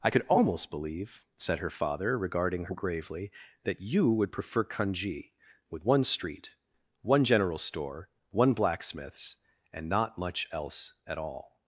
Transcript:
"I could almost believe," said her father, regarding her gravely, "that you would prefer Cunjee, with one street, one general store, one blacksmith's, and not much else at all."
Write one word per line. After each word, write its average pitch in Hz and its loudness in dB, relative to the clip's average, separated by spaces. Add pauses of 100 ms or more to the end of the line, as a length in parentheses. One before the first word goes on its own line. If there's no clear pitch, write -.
"I 113 4
could 117 4
almost 165 4
believe," 80 -6 (120)
said - 0
her 92 -4
father, 85 -2
regarding 90 0
her 90 -6
gravely, 87 -6 (300)
"that 95 -4
you 131 2
would 110 2
prefer - -2
Cunjee, 95 -4 (380)
with 78 -10
one 131 6
street, - -4 (460)
one 135 4
general 98 4
store, 73 -4 (220)
one 120 4
blacksmith's, 82 -2 (360)
and 80 -8
not 107 0
much 90 -4
else 76 -6 (120)
at 78 -6
all." 76 -10